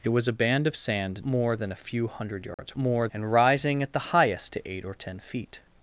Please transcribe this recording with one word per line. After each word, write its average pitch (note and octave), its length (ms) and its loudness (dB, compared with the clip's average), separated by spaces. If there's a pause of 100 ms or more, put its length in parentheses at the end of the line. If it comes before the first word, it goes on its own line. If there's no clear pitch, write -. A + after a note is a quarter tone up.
It A2 60 0
was A#2+ 180 2
a A#2+ 60 2
band A#2+ 320 2
of D3+ 100 0
sand G2 500 -2
more B2 300 0
than G#2+ 160 -4
a F#2 60 -6
few A#2 320 -4
hundred G2+ 360 -8
yards - 320 -12
more, B2 360 2
and G#2+ 180 -4
rising C#3 520 4
at - 100 -8
the - 160 -2
highest B2+ 440 2
to - 180 -8
eight F#2 120 -8
or F#2+ 120 -10
ten F#2 240 -10
feet. - 400 -10 (220)